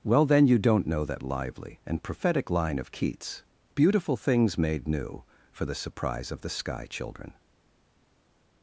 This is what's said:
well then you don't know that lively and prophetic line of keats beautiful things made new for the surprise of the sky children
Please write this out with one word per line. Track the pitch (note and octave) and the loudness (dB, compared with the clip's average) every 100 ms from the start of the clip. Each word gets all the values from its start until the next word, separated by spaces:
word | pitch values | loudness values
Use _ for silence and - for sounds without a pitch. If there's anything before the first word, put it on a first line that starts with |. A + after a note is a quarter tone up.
well | - B2 | 4 2
then | D3 D3 C#3 | 6 6 6
you | A#2+ | 6
don't | A#2 G#2+ D#2 | 4 2 2
know | D#2+ | -2
that | C#2+ C2+ | -2 -6
lively | C2 C2+ C2 - - - | -4 -4 -4 -8 -16 -14
and | - D#2+ | -6 -6
prophetic | - F2+ F3+ D#3 - | -4 -2 0 0 0
line | F2 D#2+ C#2 | 0 0 -2
of | - | -6
keats | - D2+ - - - _ _ _ - | -4 -4 -4 -14 -14 _ _ _ 2
beautiful | D#3+ G3+ - B2+ | 4 4 0 -2
things | - B2 A2+ - | 2 4 4 4
made | D#2+ D#2 C2 | 0 0 -2
new | D2+ A1 G#1 - _ _ | -2 -4 -12 -16 _ _
for | - C#2+ | -6 -6
the | |
surprise | C#2+ - - C#2 A#1+ B1+ | -4 -8 -6 -4 -4 -6
of | D2+ | -8
the | E2+ | -8
sky | - - A#1+ G#1 | -8 -6 -8 -10
children | - A1+ G#1+ - - _ _ _ _ _ _ _ _ _ _ _ _ | -8 -10 -10 -16 -16 _ _ _ _ _ _ _ _ _ _ _ _